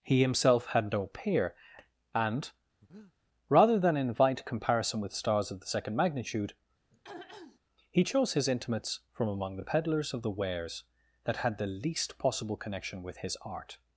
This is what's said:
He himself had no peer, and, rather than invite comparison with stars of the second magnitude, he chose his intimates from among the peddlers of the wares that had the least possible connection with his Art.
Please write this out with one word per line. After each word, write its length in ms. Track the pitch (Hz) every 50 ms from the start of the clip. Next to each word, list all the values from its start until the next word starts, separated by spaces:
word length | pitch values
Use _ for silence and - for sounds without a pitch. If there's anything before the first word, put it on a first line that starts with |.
| _
He 180 | - 135 127
himself 460 | 131 131 127 - - 135 123 120 -
had 240 | - - 117 107 104
no 160 | 104 104 95
peer, 480 | 90 - - - 214 190 131 92 87 - _ - - - - - _ _ _ _ _ _
and, 360 | 113 113 107 110 123 120 - _ _ _ _ _ _ - _ 165 214 214 185 _ _ _ _ _ _ _ _
rather 300 | 139 156 208 233 233 202
than 180 | 175 180 156
invite 480 | 143 135 123 107 - 135 131 131 - -
comparison 560 | - 123 107 - - 120 117 107 - - 110
with 120 | 104 98 -
stars 380 | - - 113 107 104 101 -
of 80 | 104 95
the 60 | -
second 320 | - - 107 - 117 107
magnitude, 560 | 127 170 185 143 131 110 - - 110 101 101 - _ _ _ _ _ _ _ _ _ _ - 403 330 392 - - 403 339 262 _ _ _ _ _ _ _ _
he 120 | _ 175 185
chose 300 | - - 269 262 - -
his 140 | 147 131
intimates 540 | 135 127 120 - - 113 107 - - - - _ _ _
from 160 | - 120 107
among 280 | 98 98 98 95 95
the 80 | 95 -
peddlers 480 | - - 156 160 165 156 156 147 - -
of 100 | 120 117
the 80 | 113
wares 520 | 95 101 98 92 90 85 85 82 - - - _ _ _ _ _ _ _ _
that 120 | - 113
had 220 | - - 120 107 -
the 80 | 107
least 500 | 98 95 95 113 160 160 - - - -
possible 400 | _ - 139 - - 120 104 107
connection 460 | - - 107 98 92 - - - 95 90
with 140 | 90 -
his 200 | - - 92 - - -
Art. 340 | 107 92 85 - - - _ _ _ _